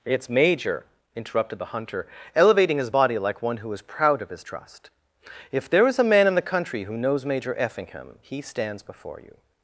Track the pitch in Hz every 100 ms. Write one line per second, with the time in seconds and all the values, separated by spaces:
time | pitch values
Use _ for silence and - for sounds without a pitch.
0 | 120 127 - 123 165 170 101 80 _ _
1 | _ - 107 113 107 98 92 117 110 98
2 | - - - - 196 202 180 147 120 135
3 | 131 113 98 101 117 117 110 101 - -
4 | 151 139 98 87 - - - - - _
5 | _ _ - - - 135 - 175 254 247
6 | 233 202 196 180 180 185 170 113 98 113
7 | 127 143 135 135 127 - 120 - 87 78
8 | 64 - _ 135 143 - 107 104 - -
9 | - 71 - - _ _